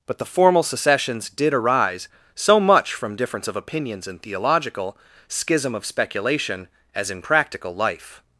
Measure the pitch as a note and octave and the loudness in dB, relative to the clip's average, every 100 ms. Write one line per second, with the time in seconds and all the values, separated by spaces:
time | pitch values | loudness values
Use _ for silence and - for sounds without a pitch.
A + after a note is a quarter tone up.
0 | - - - - F#3 F3 D#3+ B2+ D3 C#3 | -8 -8 -4 4 6 6 0 0 2 2
1 | - A#2 - - D3+ C3+ A#2 C3 G2 F#2 | 2 -6 -8 -2 0 2 2 2 0 -2
2 | - _ _ - - G#3+ G3 F3+ - - | -14 _ _ -4 4 6 8 6 4 -8
3 | A2+ G#2 B2 G#2 A2 G2+ - D#3 C3+ G2+ | -8 -4 -6 -4 -6 -8 -6 -8 -6 -8
4 | F#2+ F2+ A2 G2 A#2+ D#3+ C3 G2+ F#2+ - | -10 -14 -10 -4 0 0 -2 -8 -10 -10
5 | _ _ _ - - D#3+ C3+ A2 - - | _ _ _ -8 -2 0 0 -6 -6 -4
6 | A2 G2+ A2 D3 - F#2+ F#2 _ _ G2 | -4 -2 -2 -2 -4 -8 -12 _ _ -8
7 | G2 F#2 - D#3 C#3+ - F2+ F2+ G#2+ E2+ | -6 -8 0 0 0 -8 -10 -2 -2 -2
8 | - - _ | -16 -20 _